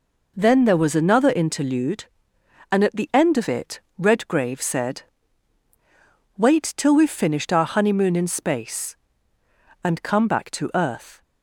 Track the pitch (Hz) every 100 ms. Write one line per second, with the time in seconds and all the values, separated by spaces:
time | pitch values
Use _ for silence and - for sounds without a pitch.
0 | _ _ _ - 214 262 233 170 160 160
1 | 165 233 269 - 160 - 135 127 127 208
2 | - _ _ _ _ _ - 196 208 208
3 | 208 262 330 277 185 120 - - _ -
4 | 185 226 - 160 123 131 - 139 123 139
5 | _ _ _ _ _ _ _ _ _ _
6 | _ _ _ - 233 311 - - 285 294
7 | 302 - 170 147 - 170 160 214 208 196
8 | 190 175 175 - - 127 110 - - -
9 | _ _ _ _ _ _ _ _ 180 165
10 | - 208 226 143 - - 147 175 156 113
11 | - - _ _